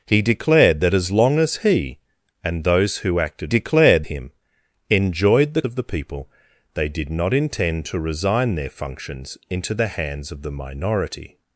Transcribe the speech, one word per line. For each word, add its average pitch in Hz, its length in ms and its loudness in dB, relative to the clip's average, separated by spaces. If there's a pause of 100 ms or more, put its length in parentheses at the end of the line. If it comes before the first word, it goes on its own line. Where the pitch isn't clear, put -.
He 107 140 4
declared 113 600 4
that 87 120 4
as 92 180 0
long 123 280 4
as 160 180 -2
he, 147 420 0 (440)
and 85 200 -4
those 90 340 2
who 87 220 -2
acted 78 340 -4
declared 113 580 4
him, 69 280 -8 (580)
enjoyed 101 640 4
the 160 100 0
of 120 120 -6
the 123 80 -4
people, 71 460 -8 (440)
they 78 140 -2
did 73 220 -4
not 85 240 0
intend 90 520 -2
to 90 140 -4
resign 95 560 -2
their 69 140 -4
functions 67 680 -12 (120)
into 90 240 -4
the 110 140 -2
hands 73 440 -8
of 71 100 -12
the 71 100 -8
minority. 73 840 -6 (180)